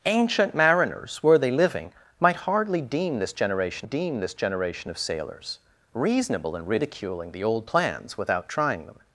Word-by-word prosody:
Ancient 225 -1 +3
mariners, 160 +2 +3
were 160 +1 +8
they 130 -4 0
living, 170 +7 +1 0.3
might 175 0 +6
hardly 185 0 0
deem 150 +4 -2
this 95 - -3
generation 95 -1 -2
deem 140 +4 -4
this 90 - -5
generation 95 -3 -3
of - - -10
sailors - - -6 0.3
reasonable 225 - -1
in 85 -1 -9
ridiculing 95 - -4
the 90 +4 -9
old 110 0 -1
plans 115 - -1
without - - -2
trying - - -1
them. - - -20
145 Hz, 155 wpm, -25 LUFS, -, 0.3 s, were